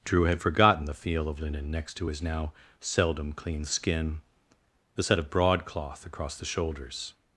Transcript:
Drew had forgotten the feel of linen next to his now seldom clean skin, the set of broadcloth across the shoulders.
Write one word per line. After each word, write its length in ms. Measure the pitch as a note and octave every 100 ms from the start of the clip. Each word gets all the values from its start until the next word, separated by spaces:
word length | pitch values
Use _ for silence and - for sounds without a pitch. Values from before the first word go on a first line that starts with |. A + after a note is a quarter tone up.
Drew 200 | - F2
had 180 | E2+ F2
forgotten 440 | F2+ E2 G#2+ E2
the 100 | D2
feel 340 | D2 F2+ E2 D#2
of 100 | D2
linen 300 | D#2 D2 D2
next 240 | D#2+ D#2+
to 120 | - E2+
his 160 | D2
now 320 | E2 D#2+ D#2 - - _
seldom 540 | - - E2+ D2+ D2
clean 320 | D2 F2 D#2 D2+
skin, 560 | - - D#2+ D#2+ D#2 _ _ _ _ _ _ _ -
the 80 |
set 180 | - F#2
of 120 | D2+
broadcloth 760 | F#2 F2+ F#2 - - D2 - -
across 320 | - D2+ -
the 80 | -
shoulders. 720 | - D#2+ D2+ B1 - - _ _